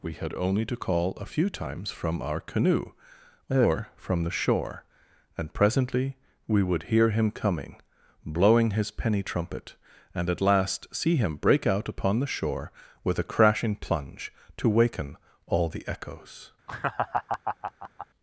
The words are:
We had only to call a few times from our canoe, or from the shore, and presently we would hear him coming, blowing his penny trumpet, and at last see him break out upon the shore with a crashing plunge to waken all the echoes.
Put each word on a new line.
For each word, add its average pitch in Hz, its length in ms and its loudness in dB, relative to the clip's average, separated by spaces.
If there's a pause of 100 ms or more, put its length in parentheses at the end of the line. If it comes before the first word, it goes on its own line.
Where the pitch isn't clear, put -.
We 82 120 -6
had 80 200 -6
only 95 320 0
to 120 100 -4
call 87 380 0
a - 120 -10
few 185 240 0
times 78 420 -6
from 82 300 -4
our 76 180 -2
canoe, 120 540 0 (560)
or 104 460 2
from 85 280 -2
the 82 80 -2
shore, 82 540 -2 (520)
and 80 160 -6
presently 127 640 2 (300)
we 104 160 4
would 90 200 0
hear 113 260 4
him 107 220 2
coming, - 500 -4 (440)
blowing 104 460 4
his 104 200 0
penny 104 320 -2
trumpet, - 520 -6 (380)
and 87 160 -2
at 87 120 -2
last 98 520 2
see - 220 0
him 95 220 2
break 131 300 2
out 101 200 0
upon 104 320 0
the 135 80 -2
shore 71 440 -4 (320)
with - 160 0
a 85 40 -2
crashing 107 520 4
plunge - 580 -6 (240)
to 123 120 2
waken 104 480 0 (280)
all 85 240 0
the 80 180 -8
echoes. - 640 -12 (1700)